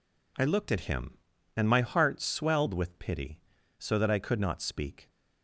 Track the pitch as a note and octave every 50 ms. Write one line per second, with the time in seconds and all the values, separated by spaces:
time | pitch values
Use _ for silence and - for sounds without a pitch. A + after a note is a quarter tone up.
0 | _ _ _ _ _ _ _ - C3 C#3 F3 G#3 - - A2+ F#2 - - D2 B1
1 | B1 - - _ _ _ _ _ _ _ _ A2 G#2+ G#2+ A#2+ B2 A#2+ - - F3
2 | D#3 C#3 C3+ - - - - - D3+ D#3 D#3+ D3 D3 A2+ F#2+ F2 F2 E2+ - _
3 | - - E2 C#2+ C#2 C#2 D2+ - _ _ _ _ _ _ _ _ - - A2 G#2
4 | G#2+ G#2 G#2+ G2+ - - B2 G#2 G2+ F2+ - - - - - - D2+ C#2+ - -
5 | - _ _ _ _ _ _ _